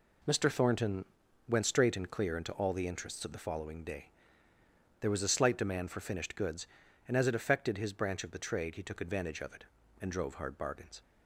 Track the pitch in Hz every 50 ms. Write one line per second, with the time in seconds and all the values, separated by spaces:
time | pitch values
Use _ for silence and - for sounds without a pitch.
0 | _ _ _ _ _ - 147 - - 143 - - 127 123 117 104 120 104 98 95
1 | 95 - _ _ _ _ _ _ _ - 117 113 104 - - - 127 117 - 98
2 | 92 - - - 107 87 80 82 85 - - - 101 95 90 92 90 87 87 -
3 | - - - - - 82 - 85 - 92 80 78 78 78 78 82 80 82 76 69
4 | - - _ _ _ _ _ _ _ _ _ _ _ _ _ _ _ _ _ _
5 | - 107 104 95 98 98 - - 135 123 120 - 110 98 92 90 90 87 - 101
6 | - - 104 87 80 - - - 104 85 80 87 - _ - - - _ _ _
7 | _ - 123 127 127 131 117 110 - - 139 - - 127 104 95 113 104 98 -
8 | 107 98 95 92 - 85 - 92 - - 120 95 82 82 82 - 92 - 101 -
9 | 98 87 101 98 90 82 76 - 73 - - - - - _ _ _ _ _ -
10 | 104 95 85 92 80 69 - - 73 67 69 - 78 69 71 - 85 - - -
11 | _ _ _ _ _